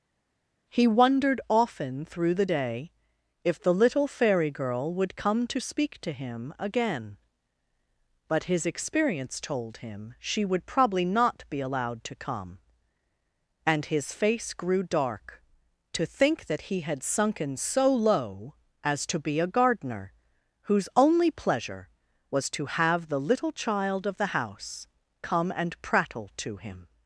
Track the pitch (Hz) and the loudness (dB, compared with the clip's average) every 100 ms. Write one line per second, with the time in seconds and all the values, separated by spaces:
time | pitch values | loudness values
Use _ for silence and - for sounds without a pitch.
0 | _ _ _ _ _ _ _ - 240 214 | _ _ _ _ _ _ _ 4 4 6
1 | 254 269 277 262 - 220 233 - 139 131 | 6 6 2 0 2 2 2 -2 -6 -6
2 | 156 170 170 180 190 156 127 117 160 _ | -8 0 0 2 2 0 -2 -6 -10 _
3 | _ _ _ _ 175 160 185 180 240 - | _ _ _ _ -2 2 2 6 4 4
4 | 285 - 226 190 151 139 131 123 151 180 | -2 2 4 4 0 -2 -2 -2 -4 -2
5 | 190 - 208 226 240 262 - - 294 - | -4 -2 0 0 0 -4 -4 -2 -2 -4
6 | - 131 131 117 123 - 202 240 226 139 | -10 -6 -8 -8 -10 -8 -4 -2 -2 -4
7 | 107 98 _ _ _ _ _ _ _ _ | -8 -16 _ _ _ _ _ _ _ _
8 | _ _ _ 156 - 180 170 - - 311 | _ _ _ -2 0 0 0 -4 -4 0
9 | 302 156 131 - - 135 113 - 117 101 | 0 0 -6 -10 -6 -6 -6 -10 -12 -10
10 | 107 - - - 202 180 - - 254 185 | -12 -12 -6 -2 0 -2 0 2 2 4
11 | 180 214 240 - - 143 131 135 120 117 | 2 2 2 0 -8 -6 -2 -2 -2 -6
12 | - 131 - 117 92 90 _ _ _ _ | -12 -10 -6 -6 -8 -14 _ _ _ _
13 | _ _ _ _ _ _ - 156 147 156 | _ _ _ _ _ _ 0 0 0 -2
14 | - - 214 226 - - 175 185 185 160 | -4 0 0 0 -6 -8 -2 0 0 0
15 | 131 104 - - _ _ _ _ _ - | 0 -4 -14 -20 _ _ _ _ _ -6
16 | 165 - 277 311 - 151 - 190 156 143 | -4 4 2 2 -4 -6 -4 -6 -4 -6
17 | - - 214 208 147 131 - 262 269 262 | -4 0 0 0 -6 -4 -2 2 4 4
18 | 214 185 113 95 117 - _ _ 147 143 | 4 2 0 -10 -14 -18 _ _ -2 -2
19 | - 165 151 147 180 247 254 233 135 107 | -2 -4 -2 0 0 4 4 2 -4 -8
20 | 95 _ _ _ _ _ - 208 185 - | -10 _ _ _ _ _ 0 0 4 6
21 | 294 339 339 - - 131 - 95 92 _ | 6 6 2 0 -2 -2 -4 -12 -14 _
22 | _ _ _ 139 - - 143 - 165 175 | _ _ _ -2 -2 -6 -6 2 2 2
23 | 156 143 143 254 320 - - 202 196 190 | 0 -4 2 0 0 -4 -2 0 0 -2
24 | 196 196 196 156 113 95 - - - _ | -4 -2 -2 0 -2 -8 -14 -14 -16 _
25 | _ _ - 175 175 170 170 - - 208 | _ _ -2 0 0 -2 -4 -6 0 0
26 | 170 120 101 - 127 101 101 92 90 _ | 0 -8 -10 -10 -8 -8 -10 -14 -18 _